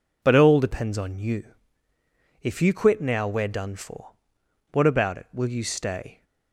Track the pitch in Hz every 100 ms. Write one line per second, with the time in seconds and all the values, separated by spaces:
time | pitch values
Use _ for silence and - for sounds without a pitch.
0 | _ _ 135 131 151 147 127 - 113 104
1 | 95 95 107 110 - _ _ _ _ _
2 | _ _ _ _ 127 - 180 190 214 -
3 | 135 113 104 107 104 101 95 98 - -
4 | - _ _ _ _ _ _ 143 151 131
5 | 101 90 - 123 123 120 110 - 107 92
6 | - _ _ _ _